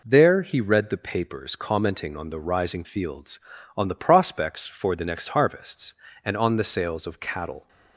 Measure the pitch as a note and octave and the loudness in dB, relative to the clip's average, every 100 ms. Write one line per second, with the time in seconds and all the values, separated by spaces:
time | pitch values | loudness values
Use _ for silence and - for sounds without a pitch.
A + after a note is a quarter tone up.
0 | A2+ C3+ E3 F#3+ F3+ C#3 G2+ G#2+ G#2+ F#2+ | 6 8 8 6 0 -2 2 2 2 -6
1 | - F#2 E2+ C2+ C2 - - G#2 G#2 F#2+ | -4 -6 -4 -8 -8 -8 -2 0 0 -2
2 | D#2 D2 D#2 D#2+ D#2 F2+ F2 F2+ E2+ G#2 | -8 -8 -10 -8 -2 -2 0 -4 -6 -6
3 | E2+ C#2 - - - - - - G2 F#2 | -6 -8 -10 -10 -10 -20 -12 -4 -4 -2
4 | - F3+ F3+ - D#2 - - - G2 E2+ | 6 6 6 -2 -4 -2 -6 -2 -4 -2
5 | E2+ E2+ - D3 B2+ - - - - - | -4 -4 -2 0 0 -2 -10 -6 -8 -10
6 | - - G#2+ G2+ A2+ A2+ G#2 - E2+ E2 | -20 -10 -6 0 0 2 0 -2 -2 -4
7 | E2+ - - F#2+ E2+ C2+ _ _ _ | -10 -10 -10 -8 -8 -10 _ _ _